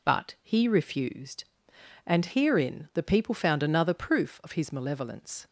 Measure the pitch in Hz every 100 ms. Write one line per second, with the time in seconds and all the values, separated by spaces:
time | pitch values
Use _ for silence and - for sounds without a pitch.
0 | - 131 - - _ 220 240 202 - 139
1 | 127 - 135 - - _ _ - - -
2 | - 170 170 262 294 220 127 147 151 -
3 | - 202 226 226 175 147 147 160 165 170
4 | - 311 131 - - - 147 139 131 143
5 | 120 107 - - -